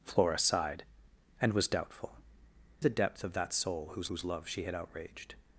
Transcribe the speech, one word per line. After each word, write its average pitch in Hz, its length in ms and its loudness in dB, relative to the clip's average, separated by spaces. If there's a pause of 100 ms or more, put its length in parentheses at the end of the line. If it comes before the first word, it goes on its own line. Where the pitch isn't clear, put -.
Flora 85 360 4
sighed, 78 440 0 (560)
and 117 140 4
was 101 140 4
doubtful. - 500 -4 (640)
The 151 100 4
depth 107 340 0
of 92 80 -6
that 90 220 -2
soul 80 380 -2
whose 90 200 -4
whose 85 200 -4
love 85 220 -2
she - 160 -6
had 90 100 -4
outraged. - 600 -10 (240)